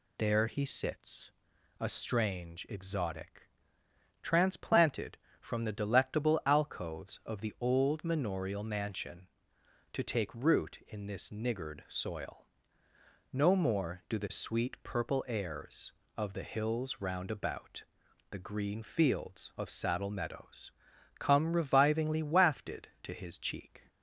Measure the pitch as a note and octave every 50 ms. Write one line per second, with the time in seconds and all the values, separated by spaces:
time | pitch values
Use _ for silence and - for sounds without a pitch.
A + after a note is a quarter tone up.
0 | _ _ _ - G#2+ G#2+ G#2 G#2+ A2 A2 - C#3+ C#3+ - - - - E2+ - _
1 | - - - - - - _ _ _ _ _ _ _ _ _ _ A#2+ G#2+ - -
2 | - - B2+ A#2+ A2 G2+ F#2+ F2+ E2+ E2 E2 E2+ - - A2 F#2+ F#2 F#2 G2+ G2
3 | F2 E2 D#2 E2+ - _ _ - - _ _ _ _ _ _ _ _ _ _ _
4 | _ _ _ _ - - - E3+ F#3 F#3+ - - - - E3+ E3+ E3+ D#3 - -
5 | C#2 B1+ - _ _ _ - _ - - - A2+ A#2 A2 G#2 G#2+ G#2+ G#2 A2+ B2+
6 | C3 - - D3+ C#3+ D#3 D#3 D#3 - C#3 C#3+ D3+ D3 - - - F#2 E2 D#2+ E2
7 | F#2+ - - - _ - A2 G2+ G#2+ A2 - _ B2 B2+ B2+ C3 C3+ C#3 D3+ D#3+
8 | - E3 E3 D#3+ B2+ G#2 F#2+ F#2+ F#2+ F#2+ G2+ G2+ G#2+ A2 G#2+ G#2 G2+ G#2 G2 -
9 | - - F2 F2+ F2+ _ _ _ _ _ _ _ _ _ _ _ _ _ - -
10 | A#2 - - A#2+ G#2+ - - A2+ B2 D#3 D#3+ G2+ D#2 D#2 - - - - - G#2
11 | G2+ G2+ G2+ F2+ - - G#2 G#2 A2+ B2 A2+ - E2 D#2 D#2 D2 - - - -
12 | - G2+ E2+ D#2 C#2+ - - - _ _ _ _ _ _ _ _ _ _ _ _
13 | - - _ _ _ _ - C3 C#3+ E3+ G3 F#3+ F3 C3 G#2+ G2+ F2+ E2 F2+ F2+
14 | _ _ A2+ G#2 G2+ F#2+ - - - - A2+ A#2 A#2 B2 - _ _ - - A#2+
15 | A#2 - C#3 C3+ - - A#2 G#2+ F#2+ E2+ D#2 D2 - - - - - - _ _
16 | _ _ _ - G#2+ G2 G2 G2+ D#2 - - A2 A2 A2+ A2+ A#2+ C3 C3 - -
17 | G2 F#2 F#2 F#2 F#2 F#2+ A2 G2+ - D#2+ D2 - - - - - - _ _ _
18 | _ _ _ - _ _ - F#2+ F#2 - G#2 G#2 G2+ G2+ G#2 A2+ A2+ - - -
19 | E3 C#3 G2+ E2 - - - - - - _ - G#2 - - - - F#2+ F2 F2
20 | G2 G2+ G#2 G2 E2 D#2 - - - - - - - - _ _ _ - _ -
21 | - _ _ - - - C#3+ D3 D#3 E3 E3+ E3+ D#3 - - C3+ C#3+ D3 D3+ D#3+
22 | D#3 D#3 D#3 D#3+ D#3+ D3 D#3 F3+ F#3 D#3+ - - _ - - - - - _ _
23 | - - F#2 - F#2 E2+ E2 - - - - D2+ - - _ - _ _ _ _